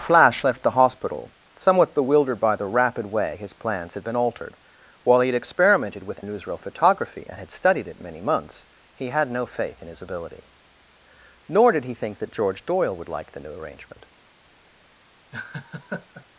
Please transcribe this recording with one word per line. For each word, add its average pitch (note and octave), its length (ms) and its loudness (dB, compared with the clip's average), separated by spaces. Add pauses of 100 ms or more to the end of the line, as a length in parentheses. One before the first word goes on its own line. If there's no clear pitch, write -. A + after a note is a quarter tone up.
Flash D3+ 420 6
left B2+ 200 0
the A2+ 120 2
hospital, B2+ 560 0 (240)
somewhat F#3 380 4
bewildered C3+ 460 2
by G#2+ 160 4
the G2+ 100 -4
rapid A#2 400 0
way G2 340 -2
his G#2 140 -12
plans F#2+ 400 -6
had G2 100 -8
been A2+ 120 -6
altered. A#2+ 420 -2 (460)
While B2 180 6
he B2+ 60 4
had B2 80 0
experimented B2 680 2
with G2 180 -8
newsreel G2 380 -8
photography - 720 0
and - 100 -14
had F#2+ 120 -14
studied E3 360 0
it E2 140 -14
many E2 200 -12
months, G2+ 460 -4 (260)
he B2+ 160 -10
had C#3 220 -2
no B2 140 -2
faith - 360 -8
in E2 60 -14
his E2 140 -14
ability. F2 420 -10 (1040)
Nor A3 240 6
did D3 140 -2
he B2+ 80 -8
think A2 260 -6
that G#2+ 120 -6
George F#2+ 340 -2
Doyle E3+ 300 -2
would E2+ 140 -12
like D#2 220 -8
the - 80 -14
new D2+ 140 -14
arrangement. D#2 480 -16 (2250)